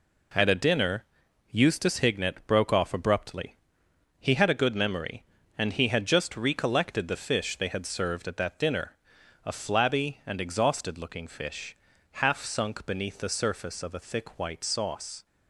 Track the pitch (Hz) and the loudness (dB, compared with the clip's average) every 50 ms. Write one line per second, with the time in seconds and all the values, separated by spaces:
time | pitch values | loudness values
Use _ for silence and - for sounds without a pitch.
0 | _ _ _ _ _ _ - 104 101 98 95 92 - 151 180 147 101 90 95 110 | _ _ _ _ _ _ 2 4 4 4 4 4 4 2 2 2 2 0 0 -4
1 | _ _ _ _ _ _ _ _ _ _ - 107 127 156 160 - - 180 - - | _ _ _ _ _ _ _ _ _ _ 2 4 6 6 4 2 0 -2 2 4
2 | - 120 104 98 92 92 - - - - 113 107 107 - 110 95 87 - - 92 | 2 2 2 2 -2 -2 -2 -4 0 4 4 4 6 6 4 4 4 2 -2 -2
3 | 87 110 104 101 - - - 87 - - _ _ _ _ _ _ _ _ _ _ | 2 2 2 2 2 -8 -10 -10 -10 -10 _ _ _ _ _ _ _ _ _ _
4 | _ _ _ _ - - 131 127 202 175 147 123 135 127 110 101 101 107 95 85 | _ _ _ _ 0 0 4 4 4 4 4 2 2 0 2 0 0 0 0 -4
5 | 78 - - - _ _ _ _ _ _ _ - 110 107 98 - 131 110 117 113 | -4 -6 -10 -12 _ _ _ _ _ _ _ -2 -2 0 2 2 2 2 2 0
6 | 101 - 160 180 - - - 113 113 135 147 - - 123 117 147 170 - - 110 | 2 4 2 2 2 0 -8 -2 -2 -2 0 0 -2 0 2 0 0 0 -2 -4
7 | 90 85 92 - - - 143 95 - - - - 98 90 - 95 85 - - - | -2 -2 -6 -6 -2 -2 -2 0 0 -4 -4 -4 -4 -4 -4 -6 -6 -6 -4 -2
8 | 95 87 85 87 - 92 87 - 92 87 _ _ 151 160 131 92 - - _ _ | -2 -2 -2 -4 -6 -8 -4 -4 -4 -4 _ _ 0 0 0 -2 -4 -6 _ _
9 | _ _ - - - - _ _ _ 104 - - - - 104 107 120 127 139 139 | _ _ -20 -20 -20 -20 _ _ _ -8 -8 -8 -4 0 2 2 4 4 2 0
10 | 143 143 139 - _ - 101 92 95 87 85 107 113 139 143 - - 95 82 87 | -2 -2 -6 -10 _ -8 -6 -4 -6 -4 0 2 2 2 2 0 -8 -8 -8 -8
11 | 82 - - 85 85 78 - - 76 73 - - - - - _ _ _ _ _ | -10 -10 -10 -12 -12 -12 -10 -8 -8 -8 -8 -8 -12 -12 -16 _ _ _ _ _
12 | _ _ _ - 135 135 139 - - - - - 110 104 110 - - - 98 92 | _ _ _ 0 2 2 2 0 -6 -6 -2 -2 -2 -2 -4 -8 -6 -6 -4 -4
13 | 98 101 - - 104 98 - - - 110 101 - - 87 - - - 87 90 - | -4 -6 -6 -6 -6 -4 -2 0 0 0 -2 -2 -8 -10 -8 -8 -8 -8 -8 -10
14 | - - - 117 - - - - 90 82 82 - - - - 120 107 92 73 - | -10 -6 -6 -6 -6 -8 -8 -6 -6 -6 -6 -6 -4 -4 -2 -2 -2 -4 -4 -8
15 | - - - - _ _ _ _ _ | -10 -12 -12 -14 _ _ _ _ _